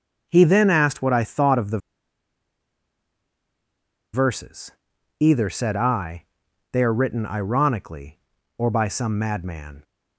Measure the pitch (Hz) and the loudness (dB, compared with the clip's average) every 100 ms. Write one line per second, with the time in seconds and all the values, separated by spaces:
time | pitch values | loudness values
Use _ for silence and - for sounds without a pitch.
0 | _ _ _ 170 165 202 202 165 147 - | _ _ _ 4 6 6 4 4 2 0
1 | 131 123 110 - 143 127 104 107 _ _ | 0 0 0 0 2 2 0 -6 _ _
2 | _ _ _ _ _ _ _ _ _ _ | _ _ _ _ _ _ _ _ _ _
3 | _ _ _ _ _ _ _ _ _ _ | _ _ _ _ _ _ _ _ _ _
4 | _ 117 135 - - - - _ _ _ | _ 0 0 0 -12 -20 -20 _ _ _
5 | _ _ 156 135 98 - 113 101 123 113 | _ _ 2 4 0 -2 -4 0 0 -2
6 | 85 82 _ _ _ _ _ 123 120 113 | -6 -12 _ _ _ _ _ 0 0 0
7 | 131 120 110 104 98 123 147 110 - 78 | -2 -2 -6 -6 -2 0 0 -2 -8 -14
8 | 71 - _ _ _ - 120 113 107 - | -14 -20 _ _ _ -4 -2 0 -2 -2
9 | 117 107 110 104 90 80 73 71 _ _ | -4 -2 -2 -4 -6 -10 -14 -18 _ _
10 | _ | _